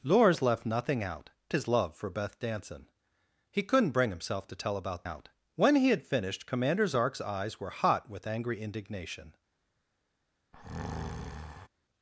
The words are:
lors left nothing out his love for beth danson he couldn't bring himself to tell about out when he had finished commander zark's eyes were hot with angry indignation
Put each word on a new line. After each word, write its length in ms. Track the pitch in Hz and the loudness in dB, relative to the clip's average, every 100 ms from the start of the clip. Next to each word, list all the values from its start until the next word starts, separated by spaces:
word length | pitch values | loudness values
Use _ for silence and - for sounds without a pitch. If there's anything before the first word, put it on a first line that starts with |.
lors 380 | 131 208 214 156 | 6 8 8 6
left 240 | 127 113 | 4 2
nothing 380 | 113 113 - 131 | 0 -2 0 -2
out 260 | 95 80 - _ _ | -2 -6 -12 _ _
his 140 | 147 117 | -4 2
love 300 | 120 87 - | 2 2 -4
for 140 | 101 | -6
beth 280 | 90 101 _ | -4 -6 _
danson 520 | 117 107 - 73 - _ _ _ _ _ _ | -6 -6 -8 -16 -16 _ _ _ _ _ _
he 120 | - | -4
couldn't 300 | 196 262 196 | 2 2 4
bring 180 | 123 123 | 2 2
himself 360 | 85 - 101 - | 0 -4 -6 -6
to 80 | 92 | -6
tell 200 | 107 101 | -4 -2
about 300 | 92 90 | -4 -6
out 260 | 87 76 - _ _ - | -8 -10 -12 _ _ 2
when 200 | 226 294 | 4 6
he 140 | 262 | 4
had 160 | 190 - | 2 0
finished 400 | 131 95 - - | -2 0 -6 -4
commander 400 | 123 127 185 202 | -2 0 0 0
zark's 360 | 127 120 - | 2 0 -2
eyes 380 | 104 98 107 - | -6 -4 -6 -6
were 100 | 95 | -10
hot 400 | - 185 110 - | 0 2 2 -2
with 180 | 98 110 | -10 -4
angry 320 | 110 117 104 | -4 -4 -6
indignation 760 | 107 104 98 104 82 - 78 _ _ _ _ _ _ _ _ _ _ _ _ - - 80 78 80 80 80 73 73 76 76 98 _ _ _ | -6 -8 -8 -10 -8 -12 -16 _ _ _ _ _ _ _ _ _ _ _ _ -20 -12 -8 -6 -6 -8 -8 -10 -12 -14 -16 -20 _ _ _